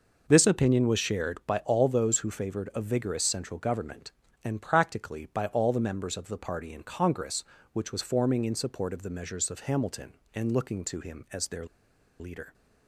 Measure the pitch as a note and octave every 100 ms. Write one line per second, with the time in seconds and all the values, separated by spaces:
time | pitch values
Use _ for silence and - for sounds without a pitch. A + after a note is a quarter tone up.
0 | _ _ _ D#3 - F3+ C3 B2 A#2+ A2+
1 | - G2+ E2 F2 - G#2 - A2+ C3 B2
2 | A2+ A2+ A2 - G2 G2+ F#2+ A#2+ G#2 A#2+
3 | G#2+ D#2+ - F#2+ F2 E2 A#2 A2+ D#2 B1+
4 | - _ _ _ A#2 A2 - D#3+ D#3+ -
5 | - D#2 D#2 G#2+ G#2 A#2 A2+ B2 A2+ G2
6 | F#2 F#2 F2+ G2+ - E2+ E2 D#2 - -
7 | F3+ C#3 C#2 - - - _ A2+ G#2+ G#2+
8 | - B2+ B2 B2 A2+ G#2+ B2 - F#2 F2+
9 | F#2+ F2 E2+ F2+ - F2+ - C#3 G#2+ -
10 | B1+ _ _ A2 A2+ B2 B2 G2+ F2 E2+
11 | F2 D2+ - F#2 - F2 E2 _ _ _
12 | _ _ F2 E2+ - _ _ _